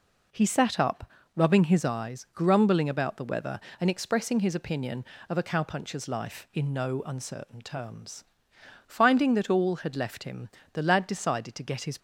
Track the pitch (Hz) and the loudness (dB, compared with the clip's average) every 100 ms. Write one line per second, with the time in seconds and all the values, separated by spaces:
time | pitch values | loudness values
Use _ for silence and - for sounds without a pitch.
0 | _ _ _ - 214 - 247 - 127 - | _ _ _ 0 2 4 2 2 0 0
1 | - _ _ - 160 202 160 180 143 117 | -12 _ _ 2 6 6 6 4 2 -4
2 | 113 127 - - 170 202 214 180 147 139 | -6 -10 -16 -2 4 6 6 4 2 0
3 | 131 - 120 117 135 135 - - 180 185 | -2 -4 -4 -4 -4 -8 -12 -2 -2 -2
4 | - 233 - 240 196 165 - 151 127 131 | -2 -2 0 0 0 -2 -4 -4 -4 -6
5 | - - - 170 - 170 151 147 - 143 | -10 -18 -4 -4 0 -2 -2 -6 -8 -10
6 | - 117 113 - - 165 143 135 131 131 | -6 -6 -6 -12 -8 -4 -2 -2 -2 -4
7 | 151 131 - 117 - 120 - 139 113 110 | -6 -8 -10 -12 -12 -16 -12 -10 -10 -14
8 | 117 - _ _ _ _ - - _ - | -16 -18 _ _ _ _ -20 -20 _ 4
9 | 233 262 277 220 196 185 185 175 165 135 | 6 6 4 2 4 2 2 0 -4 -4
10 | 120 - 131 127 123 - _ - 156 190 | -4 -6 -12 -10 -12 -18 _ -2 4 2
11 | 185 196 165 117 113 - 131 131 - 139 | 2 -4 -2 -2 -4 -12 -8 -6 -6 -8